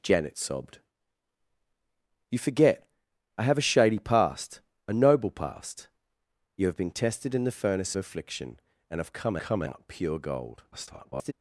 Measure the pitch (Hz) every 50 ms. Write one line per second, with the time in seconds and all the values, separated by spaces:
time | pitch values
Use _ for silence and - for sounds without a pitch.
0 | - - 98 85 76 71 _ - - - 71 67 64 - - - _ _ _ _
1 | _ _ _ _ _ _ _ _ _ _ _ _ _ _ _ _ _ _ _ _
2 | _ _ _ _ _ _ 123 120 - 147 123 - 156 135 - - _ _ _ _
3 | _ _ _ _ _ _ _ - 110 131 147 147 143 - - 135 113 110 110 104
4 | _ - 117 113 98 73 65 - - - - - _ _ _ _ _ - 107 113
5 | 131 143 147 135 104 95 - - 80 67 - - - - - - - _ _ _
6 | _ _ _ _ _ _ _ _ _ _ _ - 98 90 85 - 95 87 - -
7 | 117 117 113 - - 135 127 127 123 127 - - - 101 98 92 92 - - 98
8 | 92 - - 82 - - - - 67 62 58 - _ _ _ _ _ _ 82 82
9 | 82 - - - - 113 98 80 - - 113 101 78 65 62 - _ - - -
10 | 90 78 78 78 71 76 69 64 62 57 57 - _ _ - - - - - -
11 | - _ - - - - - _